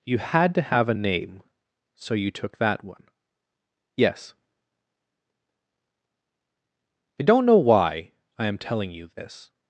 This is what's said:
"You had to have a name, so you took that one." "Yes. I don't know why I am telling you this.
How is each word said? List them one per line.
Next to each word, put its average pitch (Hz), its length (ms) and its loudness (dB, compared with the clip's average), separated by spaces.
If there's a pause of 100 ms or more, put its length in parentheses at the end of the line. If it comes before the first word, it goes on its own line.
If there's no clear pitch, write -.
"You 123 140 -2
had 170 380 0
to 175 60 0
have 120 280 0
a 117 40 0
name, 95 500 -4 (540)
so - 180 -8
you 101 160 -2
took - 280 -12
that 107 260 -2
one." - 240 -20 (880)
"Yes. - 380 -2 (2750)
I - 60 -6
don't 240 220 4
know 233 120 8
why 92 540 2 (260)
I 110 100 -2
am 101 100 -4
telling 101 340 -6
you 85 240 -16
this. - 360 -18 (180)